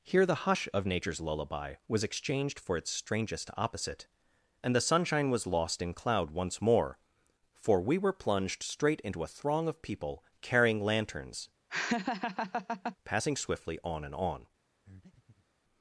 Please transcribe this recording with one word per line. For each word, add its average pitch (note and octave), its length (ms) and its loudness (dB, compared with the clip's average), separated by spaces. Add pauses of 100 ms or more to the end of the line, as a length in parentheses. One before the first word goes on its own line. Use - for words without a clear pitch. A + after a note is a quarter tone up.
Here F#3+ 220 6
the F3 100 2
hush - 380 0
of G2 120 2
Nature's E2+ 360 0
lullaby D2 540 -2 (140)
was A2 160 2
exchanged - 540 -4
for F2+ 180 -2
its - 140 -4
strangest - 640 -4
opposite, - 500 -6 (560)
and B2+ 120 0
the A#2+ 60 6
sunshine D#3 480 2
was A#2+ 180 0
lost F2 360 0
in F2 100 -2
cloud F#2+ 380 0
once F2+ 300 -2
more, G2+ 380 4 (540)
for - 280 4
we D3+ 180 2
were F#3+ 140 2
plunged G2 500 0
straight - 380 0
into F2 240 -4
a - 100 -10
throng D#3 320 -2
of D3+ 160 -6
people - 400 -6 (180)
carrying A#2 400 4
lanterns, G2+ 680 -2 (1600)
passing D#3+ 300 0
swiftly E2 480 -4
on D#2+ 220 -4
and C#2+ 80 -10
on. D#2 340 -4 (1300)